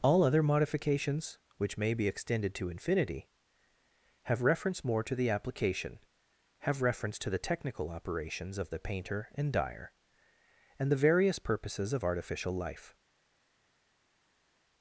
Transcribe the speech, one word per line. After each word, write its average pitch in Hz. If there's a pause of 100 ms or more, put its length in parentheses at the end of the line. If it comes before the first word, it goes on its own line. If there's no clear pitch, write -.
All 160
other 135
modifications, 147 (200)
which 101
may 107
be 113
extended 101
to 90
infinity, 98 (960)
have 123
reference 131
more 110
to -
the 123
application, 104 (600)
have 139
reference 120
to -
the 92
technical 123
operations 85
of 95
the -
painter 101
and 147
dyer, 62 (840)
and 139
the 139
various 180
purposes 104
of 127
artificial 90
life. 87 (1900)